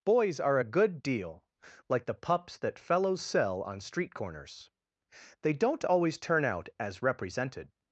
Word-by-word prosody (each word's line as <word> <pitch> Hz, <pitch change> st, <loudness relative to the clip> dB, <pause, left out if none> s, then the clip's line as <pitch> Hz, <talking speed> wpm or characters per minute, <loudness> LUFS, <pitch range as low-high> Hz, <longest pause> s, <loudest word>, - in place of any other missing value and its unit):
Boys 210 Hz, -, +4 dB
are 140 Hz, -1 st, +4 dB
a 125 Hz, -, +4 dB
good 170 Hz, -, +2 dB
deal 110 Hz, -, -3 dB, 0.5 s
like -, -, 0 dB
the -, -, -3 dB
pups 175 Hz, +1 st, -1 dB
that -, -, -4 dB
fellows 185 Hz, +1 st, +2 dB
sell 95 Hz, -, +1 dB
on 100 Hz, -1 st, -8 dB
street 175 Hz, -, -5 dB
corners 80 Hz, -9 st, -11 dB, 0.7 s
they 155 Hz, -, +3 dB
don't 240 Hz, -, +1 dB
always 170 Hz, -3 st, +3 dB
turn 160 Hz, -3 st, +2 dB
out 130 Hz, -, -1 dB
as 95 Hz, -2 st, -6 dB
represented. 125 Hz, 0 st, -2 dB
140 Hz, 160 wpm, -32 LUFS, 110-180 Hz, 0.7 s, Boys